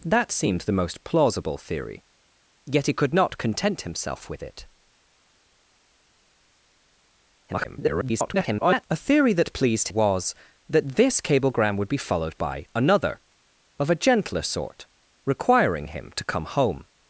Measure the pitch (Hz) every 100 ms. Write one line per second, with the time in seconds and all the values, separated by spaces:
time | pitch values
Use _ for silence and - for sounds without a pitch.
0 | 165 220 208 - - 87 - 95 87 -
1 | - 165 139 98 80 71 - 80 57 50
2 | _ _ _ _ _ _ - 143 139 135
3 | 143 170 180 - 117 104 208 190 - 80
4 | - 65 - - 71 - - _ _ _
5 | _ _ _ _ _ _ _ _ _ _
6 | _ _ _ _ _ _ _ _ _ _
7 | _ _ _ _ _ - - - 156 165
8 | 135 113 139 196 - 104 262 254 _ 160
9 | - 294 269 170 151 - 131 110 - 104
10 | 107 95 - - - _ - 151 139 131
11 | 262 - - 139 131 120 107 101 101 139
12 | - 87 80 - 76 69 - 117 139 202
13 | 85 - _ _ _ _ _ - 143 170
14 | - 240 - 85 - - 71 - - _
15 | _ _ - 135 - 247 143 80 73 76
16 | - - - 95 78 - 120 71 - _